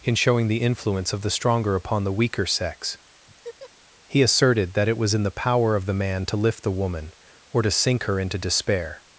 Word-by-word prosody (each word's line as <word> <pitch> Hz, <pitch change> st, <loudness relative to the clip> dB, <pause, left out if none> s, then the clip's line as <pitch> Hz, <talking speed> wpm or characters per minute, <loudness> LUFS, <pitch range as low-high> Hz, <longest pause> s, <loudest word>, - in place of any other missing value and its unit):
In 120 Hz, -, 0 dB
showing 120 Hz, 0 st, +3 dB
the 110 Hz, +2 st, -1 dB
influence 105 Hz, -6 st, -1 dB
of 105 Hz, -, -4 dB
the 105 Hz, -, -3 dB
stronger 115 Hz, -3 st, +1 dB
upon 100 Hz, +3 st, -2 dB
the 95 Hz, -, -2 dB
weaker 115 Hz, +4 st, -1 dB
sex, -, -, -2 dB, 1.1 s
he 140 Hz, -2 st, +3 dB
asserted 110 Hz, -6 st, +4 dB
that 105 Hz, +1 st, +1 dB
it 115 Hz, -, +1 dB
was 110 Hz, -1 st, +1 dB
in 105 Hz, -, 0 dB
the 100 Hz, -, -1 dB
power 115 Hz, 0 st, +1 dB
of 95 Hz, -1 st, -4 dB
the 100 Hz, -, -2 dB
man 95 Hz, -1 st, -3 dB
to 110 Hz, -, -2 dB
lift 110 Hz, +2 st, -1 dB
the 105 Hz, -, -1 dB
woman 90 Hz, -5 st, -5 dB, 0.4 s
or 120 Hz, -, +2 dB
to 105 Hz, -, +1 dB
sink 125 Hz, +3 st, +2 dB
her 100 Hz, -1 st, -1 dB
into 95 Hz, +1 st, -4 dB
despair. 90 Hz, -1 st, -1 dB
105 Hz, 210 wpm, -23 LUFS, 95-115 Hz, 1.1 s, asserted